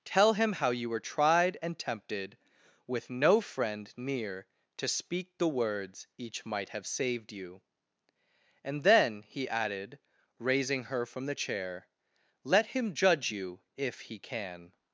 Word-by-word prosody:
Tell 205 +3 +6
him 220 0 +2
how 135 -8 +1
you 120 -1 -3
were 115 -1 -2
tried 165 +8 +4
and 170 0 -5
tempted, 105 -3 -6 0.5
with 125 -2 -4
no 145 - +6
friend 105 - -4
near 120 -7 -5 0.3
to - - -3
speak 180 +1 -2
the 170 - +2
words 105 -9 -3
each 115 -3 -8
might 105 -2 -4
have 105 -4 -7
saved 120 -4 -2
you. 95 -1 -11 1.0
And 140 +1 -5
then," 135 - +7
he 130 +3 -5
added, 100 -3 -3 0.4
raising 130 +1 +1
her 120 0 -3
from 130 +3 -8
the 145 - -2
chair, 90 -6 -4 0.6
"let 210 +4 +5
him 230 - -2
judge 170 -7 +4
you 95 -3 -6 0.2
if 135 -3 -4
he 110 - -11
can!" 95 -7 -8
120 Hz, 150 wpm, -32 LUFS, 105-150 Hz, 1.0 s, then